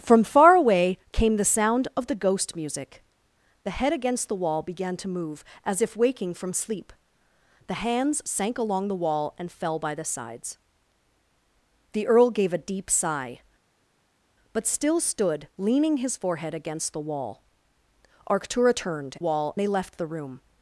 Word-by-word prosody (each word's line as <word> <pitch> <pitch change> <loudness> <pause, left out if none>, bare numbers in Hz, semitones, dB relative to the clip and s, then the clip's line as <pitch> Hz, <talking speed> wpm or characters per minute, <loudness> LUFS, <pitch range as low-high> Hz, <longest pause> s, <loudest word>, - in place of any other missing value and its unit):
From 230 -2 +7
far 305 - +10
away 190 - +4
came 220 -1 +2
the 205 - 0
sound 225 +6 +4
of 255 -1 -3
the 285 - -2
ghost 190 -2 0
music. 145 -4 -8 0.6
The 200 - -6
head 275 +5 +1
against 250 -6 -2
the 215 - -2
wall 160 -5 -2
began 180 +1 -6
to 195 - -9
move 165 -5 -7 0.2
as 205 -2 -1
if 225 -1 -1
waking 235 -5 0
from 185 +1 -8
sleep. 220 +5 -4 0.8
The - - -5
hands 255 +6 0
sank 210 +5 -2
along 200 -5 -2
the 200 - -3
wall 155 -4 -2
and 175 -1 -10
fell 165 -3 -4
by 155 -1 -5
the 160 +1 -9
sides. 120 -5 -7 1.4
The 215 -1 -3
earl 245 +1 +7
gave 205 -5 0
a 175 - -5
deep 195 0 -7
sigh, 145 -8 +1 1.1
but 225 -1 -3
still 300 +8 +2
stood 165 - 0
leaning 285 +10 +2
his 255 -2 -3
forehead 170 -5 -4
against 160 0 -5
the 160 - -7
wall. 150 -4 -8 0.8
Arctura 240 +4 +2
turned, 150 - -6
wall 155 -1 -2
they 200 - +1
left 195 -2 -3
the 170 - -5
room. 145 -5 -10
190 Hz, 165 wpm, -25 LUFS, 160-230 Hz, 1.4 s, far